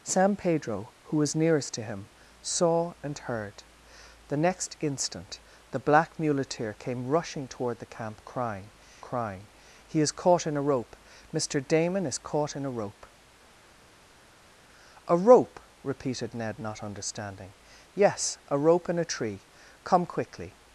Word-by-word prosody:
San 195 +2 +4
Pedro, 135 - -2
who 155 - -2
was 150 0 +2
nearest 160 -4 +2
to 120 - -7
him, 105 -1 -10 0.3
saw 170 -1 +2
and 145 +1 -7
heard. 110 -5 -8 0.6
The 140 - -2
next 180 +4 0
instant 145 -5 -4 0.3
the - - -4
black 155 +2 +4
muleteer 135 -8 -1
came 125 +3 -7
rushing 155 0 -1
toward 120 -1 -5
the - - -16
camp, 110 -5 -11
crying 110 -5 -6 0.3
crying: 105 -6 -6 0.4
"He 160 - -1
is 150 -2 +4
caught 175 -2 +4
in 155 -2 -2
a 140 - 0
rope! 135 -6 0 0.4
Mister 155 -2 0
Damon 165 +6 +2
is - - -3
caught 150 0 -2
in 140 - -6
a 135 - -4
rope!" 110 -4 -9 2.0
"A 170 - +6
rope!" 240 +8 +8 0.2
repeated 130 -3 -5
Ned, 110 -3 -6
not 110 0 -9
understanding. 100 -1 -8 0.4
"Yes, - - +3
a 140 - +1
rope 165 +4 +4
in 175 - 0
a 170 - +1
tree. 105 -10 -5 0.4
Come 175 -2 +4
quickly!" - - -8
140 Hz, 145 wpm, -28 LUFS, 115-165 Hz, 2.0 s, rope